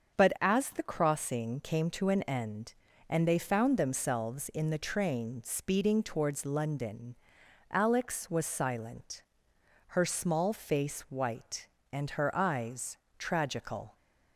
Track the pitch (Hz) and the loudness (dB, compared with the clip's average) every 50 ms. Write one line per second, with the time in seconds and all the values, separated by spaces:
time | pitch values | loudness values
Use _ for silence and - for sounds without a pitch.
0 | _ _ _ - 196 190 - - - 190 208 254 277 - - - - - - - | _ _ _ 6 6 6 6 4 2 4 4 2 2 0 -6 -6 -6 -6 0 2
1 | 175 156 156 151 - - 131 117 113 113 120 143 - - 160 160 160 170 - - | 4 4 4 2 -2 -4 -2 -2 -2 -2 -4 -6 -4 -2 0 0 0 0 0 0
2 | 196 190 196 196 - - 139 127 117 107 107 107 110 - - _ _ _ _ - | 0 2 2 2 0 0 -2 -2 -2 -4 -6 -8 -10 -12 -16 _ _ _ _ -20
3 | - - - 165 165 165 170 175 - - 202 202 233 277 277 208 156 131 131 - | -6 0 2 4 4 4 4 2 2 0 2 2 4 4 4 4 2 0 0 -2
4 | - 147 127 117 113 113 123 143 - - - 156 156 156 156 151 - - - 208 | -2 0 0 0 -2 -4 -6 -8 -10 -8 -4 -2 -2 0 -2 -2 -4 -2 -2 0
5 | 202 175 135 120 117 113 127 120 - - - - - - 190 196 196 214 214 220 | 0 0 0 -2 -4 -6 -8 -10 -8 -8 -8 -6 0 2 2 4 4 4 4 2
6 | 214 - - 160 151 147 143 - - 143 143 151 151 156 151 135 123 104 104 117 | 0 0 -2 0 0 0 0 -2 -4 -2 -2 0 0 0 -2 -2 -4 -6 -6 -10
7 | 120 120 123 - _ - - - - - - - _ _ - 185 208 226 233 247 | -12 -14 -16 -18 _ -20 -20 -20 -20 -20 -20 -20 _ _ 0 2 4 4 4 2
8 | 247 - - - - - 170 165 156 - - - 147 131 123 113 110 113 123 117 | 0 -2 -6 -8 -6 -2 -2 -2 -2 -2 -2 -2 0 0 0 -4 -6 -10 -12 -14
9 | - _ - - _ _ _ _ _ _ _ _ _ _ _ _ _ _ - 180 | -14 _ -16 -16 _ _ _ _ _ _ _ _ _ _ _ _ _ _ 2 2
10 | 175 - - - - 180 160 160 175 202 220 - - - 156 143 143 143 - - | 2 2 0 -2 0 0 2 2 2 0 0 -4 -2 0 2 2 2 -2 -4 -10
11 | - _ 135 131 131 120 117 131 - _ - - - _ _ _ _ _ - 143 | -10 _ -2 -2 0 0 -2 -6 -10 _ -12 -12 -12 _ _ _ _ _ -6 -4
12 | 147 139 - - 147 143 - - 190 185 151 127 117 113 131 123 - - - _ | -4 -4 -2 0 0 0 2 0 0 2 0 -2 -4 -4 -6 -8 -10 -10 -10 _
13 | _ _ _ _ - - 185 165 151 127 - 120 - - 120 101 - 110 _ _ | _ _ _ _ -4 -2 0 0 0 0 -2 -8 -6 -6 -8 -8 -8 -12 _ _
14 | _ _ _ _ _ _ _ | _ _ _ _ _ _ _